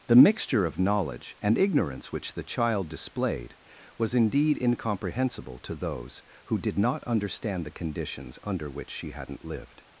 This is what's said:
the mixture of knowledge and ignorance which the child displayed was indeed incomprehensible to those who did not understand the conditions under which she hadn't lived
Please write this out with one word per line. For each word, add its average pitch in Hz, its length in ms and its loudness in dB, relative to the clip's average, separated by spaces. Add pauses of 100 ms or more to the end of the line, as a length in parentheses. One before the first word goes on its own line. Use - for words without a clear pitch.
the 120 80 6
mixture 135 500 8
of 80 140 -4
knowledge 92 600 -2
and 107 160 4
ignorance 107 540 0
which - 220 -6
the 82 100 -6
child 107 460 -2
displayed 76 640 -4 (420)
was 117 180 0
indeed 131 460 4
incomprehensible 107 960 -2
to - 160 -8
those 71 480 -6 (220)
who 110 120 0
did 92 200 -2
not 117 280 0
understand 101 600 -2
the 76 60 -8
conditions 73 720 -6
under 85 260 -4
which 69 200 -8
she - 220 -8
hadn't 69 340 -10
lived 73 380 -10 (160)